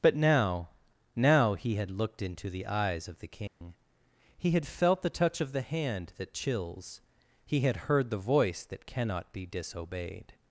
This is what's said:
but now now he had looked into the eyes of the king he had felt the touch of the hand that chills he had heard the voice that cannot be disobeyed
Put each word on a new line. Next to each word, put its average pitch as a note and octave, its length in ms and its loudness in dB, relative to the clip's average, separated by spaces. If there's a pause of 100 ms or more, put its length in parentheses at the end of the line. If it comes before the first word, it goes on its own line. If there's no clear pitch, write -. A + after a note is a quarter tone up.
but D#3+ 140 6
now A#2 540 4 (460)
now B2+ 380 6
he A2 220 -2
had G2+ 160 -2
looked G#2 300 -4
into F#2 280 -6
the F#2 160 -6
eyes G2+ 420 -2
of E2 120 -14
the - 80 -14
king F2 460 -14 (640)
he F3+ 140 0
had E3 140 2
felt F3+ 360 2
the F3 80 0
touch - 320 0
of C3+ 100 -2
the C3+ 100 -2
hand B2 560 -4
that - 160 -8
chills F#2+ 680 -6 (440)
he C#3+ 160 0
had B2+ 140 2
heard C#3 340 0
the A2 80 -2
voice G2+ 480 0
that - 200 -14
cannot G#2+ 480 -4
be F#2+ 120 -10
disobeyed F2 880 -8 (160)